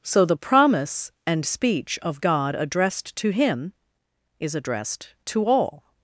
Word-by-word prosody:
So 195 Hz, -3 st, +5 dB
the 170 Hz, -2 st, +1 dB
promise 265 Hz, -, +3 dB, 0.2 s
and 160 Hz, -2 st, 0 dB
speech 240 Hz, -, -1 dB
of 160 Hz, -4 st, -6 dB
God 150 Hz, -5 st, +1 dB
addressed 180 Hz, +6 st, -2 dB
to 215 Hz, -1 st, 0 dB
him 190 Hz, -, 0 dB, 0.7 s
is 155 Hz, 0 st, -5 dB
addressed 120 Hz, -7 st, -5 dB
to 220 Hz, -1 st, -1 dB
all. 255 Hz, +3 st, +1 dB
170 Hz, 140 wpm, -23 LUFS, 145-215 Hz, 0.7 s, So